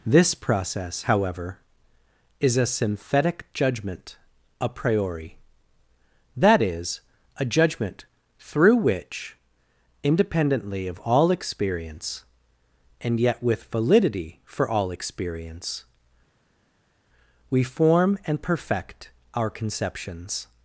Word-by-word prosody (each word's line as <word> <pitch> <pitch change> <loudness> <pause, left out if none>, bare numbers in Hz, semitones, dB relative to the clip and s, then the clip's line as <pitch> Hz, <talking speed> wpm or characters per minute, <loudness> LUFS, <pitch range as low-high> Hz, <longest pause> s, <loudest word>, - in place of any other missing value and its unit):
This 170 +2 +7
process, 95 - -3
however, 95 -5 -1 0.8
is 130 -3 +3
a 125 -2 +3
synthetic 125 +8 0
judgment 110 - -3 0.4
a - - 0
priori, 95 -8 -2 1.0
that - - +7
is, 85 -1 -2 0.4
a 135 - -2
judgment 130 - +1 0.3
through 195 +11 +6
which, 95 - -2 0.7
independently 140 - +1
of 90 +2 -9
all 145 +11 +4
experience, 85 - -4 0.8
and 120 -1 -1
yet 120 0 +1
with 115 -2 0
validity 110 - +2
for 140 -4 -2
all 105 -4 0
experience, 85 -2 -6 1.6
we 130 0 +3
form 165 +9 +4
and 150 -2 -2
perfect 175 -4 -4 0.2
our 115 -2 -1
conceptions. 105 -4 -5
110 Hz, 95 wpm, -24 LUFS, 95-145 Hz, 1.6 s, This